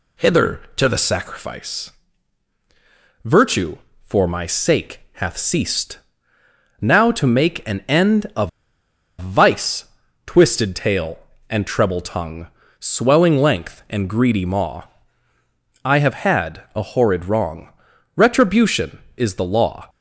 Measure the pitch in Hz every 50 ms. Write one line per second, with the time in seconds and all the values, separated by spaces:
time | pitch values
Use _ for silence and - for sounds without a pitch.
0 | _ _ _ _ - 170 175 156 104 - - - - - - - 135 127 - -
1 | - - 98 87 - - - - - 60 58 - - - - - - - _ _
2 | _ _ _ _ _ _ _ _ _ _ _ _ _ _ _ _ _ _ _ _
3 | _ _ _ _ _ 113 139 202 262 - - 110 90 78 - - _ _ _ _
4 | _ _ - 104 92 87 87 87 87 82 - - - - 160 104 78 - - -
5 | - _ _ - 98 90 - - - - - - 113 - - - - - - -
6 | _ _ _ _ _ _ _ _ _ _ _ _ _ _ _ _ 101 107 156 202
7 | 226 233 233 - 151 127 117 127 156 180 - - - 110 101 98 - - 139 165
8 | 190 208 220 214 208 - - - 104 87 _ _ _ _ _ _ _ _ _ _
9 | _ _ _ - 87 92 95 135 185 196 113 - - - - - - _ _ _
10 | _ _ _ _ _ - - 175 175 - - - 117 98 90 - - 110 101 92
11 | 80 80 82 - - _ _ _ _ _ 110 107 95 - - - 110 95 92 90
12 | - - - 92 85 80 80 82 85 - _ _ _ _ _ _ - - - -
13 | 117 123 143 160 175 170 156 131 139 151 120 85 78 - - - _ _ 107 104
14 | 98 90 104 113 127 127 110 101 90 90 95 101 90 78 65 87 - _ _ _
15 | _ _ _ _ _ _ _ _ _ _ _ _ _ _ _ _ _ 131 139 147
16 | 147 135 - - - 202 175 104 85 82 80 - - _ _ 107 101 - - 127
17 | 120 107 92 87 85 92 107 110 98 80 80 82 - - _ _ _ _ _ _
18 | _ _ _ - 202 247 - - 254 180 185 233 233 - - - 82 73 - -
19 | - - _ - 123 104 95 - 92 87 95 113 113 80 - - - _ _ _